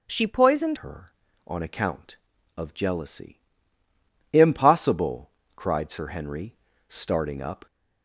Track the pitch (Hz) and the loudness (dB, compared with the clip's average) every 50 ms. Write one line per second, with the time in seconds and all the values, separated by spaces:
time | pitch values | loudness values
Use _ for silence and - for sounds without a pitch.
0 | _ - - - 226 214 - - 254 262 294 294 320 320 311 - - - - - | _ -4 -2 -2 -2 -2 4 4 4 4 6 2 0 -2 -4 -6 -8 -14 -16 -16
1 | - - _ _ _ _ _ _ _ - 87 87 82 80 - - 107 92 71 - | -20 -20 _ _ _ _ _ _ _ -8 -6 -6 -6 -6 -4 -2 -2 -2 -2 -6
2 | - - - _ _ _ _ _ _ _ _ - 82 76 _ - 101 92 90 85 | -14 -20 -20 _ _ _ _ _ _ _ _ -10 -10 -10 _ -4 -2 -2 -2 -4
3 | 76 73 - - - - - _ _ _ _ _ _ _ _ _ _ _ _ _ | -6 -10 -14 -16 -16 -18 -20 _ _ _ _ _ _ _ _ _ _ _ _ _
4 | _ _ _ _ _ _ - 156 160 165 139 - 139 139 165 165 - 143 104 80 | _ _ _ _ _ _ 6 8 8 8 6 6 6 6 6 6 2 -2 0 0
5 | 87 73 62 62 - _ _ _ _ _ _ - - 95 80 76 78 78 - - | -2 -4 -4 -8 -14 _ _ _ _ _ _ -8 -4 -2 -2 -2 -2 -6 -8 -10
6 | 80 71 80 85 76 71 71 76 90 120 _ _ _ _ _ _ _ _ - - | -10 -8 -8 -8 -8 -6 -8 -8 -10 -12 _ _ _ _ _ _ _ _ -12 -10
7 | - - 92 80 78 76 71 67 65 73 92 _ - _ _ _ _ _ _ _ | -4 0 0 0 0 -2 -6 -6 -8 -8 -10 _ -16 _ _ _ _ _ _ _